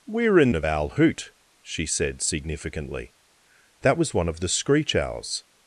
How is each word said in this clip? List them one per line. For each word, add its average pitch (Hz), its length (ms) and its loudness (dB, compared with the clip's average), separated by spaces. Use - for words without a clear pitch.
"We 226 200 0
are 196 120 8
in 135 140 8
of 78 140 -2
Owl 76 260 0
Hoot," - 420 0
she - 240 -8
said 69 380 -4
significantly. 73 880 -6
"That 131 160 2
was 165 160 -2
one 85 140 2
of 82 120 -6
the 90 80 -4
screech - 460 0
owls." 60 500 -4